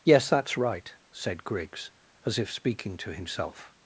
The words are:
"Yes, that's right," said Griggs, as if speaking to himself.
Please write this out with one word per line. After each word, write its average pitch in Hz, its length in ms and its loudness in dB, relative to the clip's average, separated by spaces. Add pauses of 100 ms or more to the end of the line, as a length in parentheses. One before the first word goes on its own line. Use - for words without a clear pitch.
"Yes, 143 260 8
that's - 280 2
right," 117 380 -2 (160)
said - 320 -6
Griggs, - 480 -6 (340)
as 117 140 0
if 113 120 -2
speaking 110 460 -4
to 87 160 -8
himself. - 580 -8 (140)